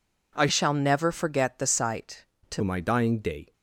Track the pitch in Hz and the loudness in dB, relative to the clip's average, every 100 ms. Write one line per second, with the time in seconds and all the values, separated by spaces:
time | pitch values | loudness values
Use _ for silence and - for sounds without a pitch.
0 | _ _ _ - 147 - 160 147 139 143 | _ _ _ 0 0 2 0 2 2 2
1 | 165 165 165 139 127 - 135 - 120 110 | 2 -2 -2 0 0 -2 -2 0 0 -4
2 | - - _ _ _ - 101 92 87 120 | -10 -20 _ _ _ -4 -2 -2 0 2
3 | 117 113 104 73 71 _ | 2 0 -4 -8 -14 _